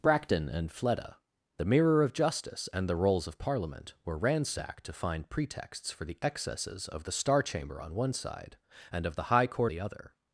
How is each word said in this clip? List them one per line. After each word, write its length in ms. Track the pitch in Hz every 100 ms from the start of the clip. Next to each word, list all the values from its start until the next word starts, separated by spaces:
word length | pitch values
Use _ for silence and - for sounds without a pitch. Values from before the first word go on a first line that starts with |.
Bracton 480 | 170 151 - 87 73
and 220 | 78 82
Fleta, 460 | - 123 113 - - _ _ _ -
the 80 |
Mirror 360 | 95 135 165 156
of 100 | 143
Justice 560 | 147 160 - - - -
and 160 | 92 92
the 60 |
Rolls 320 | 85 98 92 82
of 100 | -
Parliament, 560 | - 139 82 - - -
were 140 | - 78
ransacked 680 | 113 156 143 - 71 -
to 80 | -
find 360 | - 92 80 78
pretexts 640 | - 147 - - - -
for 140 | -
the 120 | 80 87
excesses 640 | 147 - - - - - -
of 160 | 80
the 80 | 80
Star 320 | - - 143
Chamber 360 | - 87 71 69
on 140 | 80
one 200 | 90 131
side, 440 | - - - - - _ - -
and 140 | 87
of 100 | 85
the 80 | 80
High 220 | - 120
Court 260 | 127 - 120
the 120 | 82
other. 360 | 104 - - _ _